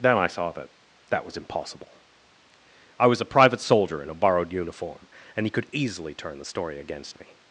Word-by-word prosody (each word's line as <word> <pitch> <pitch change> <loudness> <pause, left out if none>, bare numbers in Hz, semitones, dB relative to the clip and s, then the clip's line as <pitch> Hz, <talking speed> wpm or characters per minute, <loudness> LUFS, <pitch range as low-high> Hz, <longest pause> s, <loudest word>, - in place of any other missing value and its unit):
Then 125 -1 +6
I 90 - +3
saw 85 0 -3
that - - -13 0.4
that - - 0
was - - -11
impossible. - - -9 1.0
I 125 - +6
was 120 -1 +4
a 115 - -2
private 130 -3 +7
soldier 85 -7 +3
in 70 - -12
a 80 - -10
borrowed 85 +1 +2
uniform, 90 -2 -8 0.3
and 110 0 -1
he - - -4
could 120 - -2
easily 100 - -4
turn 70 - -11
the 70 - -15
story 70 - -7
against 70 - -12
me. - - -22
90 Hz, 200 wpm, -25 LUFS, 80-120 Hz, 1.0 s, private